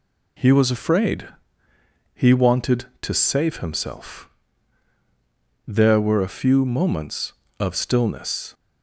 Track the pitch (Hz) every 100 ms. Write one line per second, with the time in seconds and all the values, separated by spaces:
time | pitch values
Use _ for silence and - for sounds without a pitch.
0 | _ _ _ _ 123 139 127 123 - 175
1 | 226 90 - - _ _ _ _ _ _
2 | _ _ 123 127 123 123 123 120 - _
3 | - 98 - 143 165 - 82 76 - 55
4 | - - - _ _ _ _ _ _ _
5 | _ _ _ _ _ _ - 104 110 110
6 | 107 107 95 - 131 135 131 123 180 85
7 | 76 - - _ _ _ 95 - - 123
8 | 117 73 - - - _ _ _